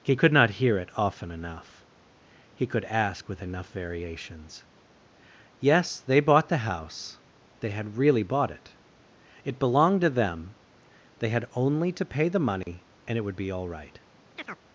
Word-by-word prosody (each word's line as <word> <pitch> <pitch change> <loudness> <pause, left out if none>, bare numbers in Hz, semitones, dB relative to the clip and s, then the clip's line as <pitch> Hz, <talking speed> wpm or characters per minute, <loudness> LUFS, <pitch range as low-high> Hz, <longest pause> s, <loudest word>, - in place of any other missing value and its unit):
He 135 - +2
could 150 +4 +5
not 130 -7 +8
hear 115 0 +2
it 90 -1 -7
often 100 -4 -2
enough; 85 0 -13 0.7
he - - -2
could - - -3
ask 110 -4 -2
with 100 -1 -10
enough 90 0 -9
variations. 85 -3 -10 0.9
Yes, 155 +6 +3
they 135 +2 +5
bought 155 +2 +5
the 170 - +1
house, 90 -9 -7 0.4
they 115 - -3
had 105 +1 -8
really 135 -4 +4
bought 135 +4 0
it. - - -19 0.7
It - - -6
belonged 155 +9 +4
to 170 - +5
them, 100 - -2 0.6
they 115 - -1
had 120 +1 -1
only 150 +8 +1
to 190 - -4
pay 155 0 0
the 200 - 0
money 95 - -4 0.2
and 115 - -3
it - - -1
would 100 -2 -6
be 95 0 -6
all 90 -1 -6
right. 75 -5 -14
110 Hz, 165 wpm, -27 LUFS, 90-140 Hz, 0.9 s, not